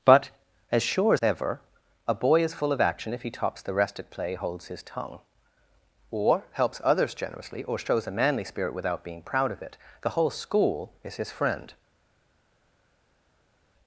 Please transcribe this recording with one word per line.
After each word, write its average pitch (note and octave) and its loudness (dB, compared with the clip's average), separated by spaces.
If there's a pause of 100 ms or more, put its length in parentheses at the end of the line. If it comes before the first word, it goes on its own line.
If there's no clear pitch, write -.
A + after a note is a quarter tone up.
But, C3+ 8 (400)
as A#2+ 4
sure G3 2
as D3 2
ever G#2+ 0 (460)
a A2+ 0
boy D3+ 4
is D#3+ -4
full D3 -2
of B2 0
action G2 0
if B2 -8
he B2+ -6
tops - -4
the F#2+ -6
rest G2 0
at F#2 -12
play F2+ -4
holds F2+ -6
his F#2 -10
tongue, - -10 (880)
or A#2 2
helps - 0
others D3+ 2
generously - -10
or A#2 -4
shows A#2 0
a G2+ -6
manly A#2+ 0
spirit F#2 -4
without F2+ -4
being E2+ -10
proud C3+ -2
of F#2+ -10
it, - -14 (240)
the - -2
whole D#3+ 0
school G#2+ -2 (120)
is - -10
his - -6
friend. - -4 (2000)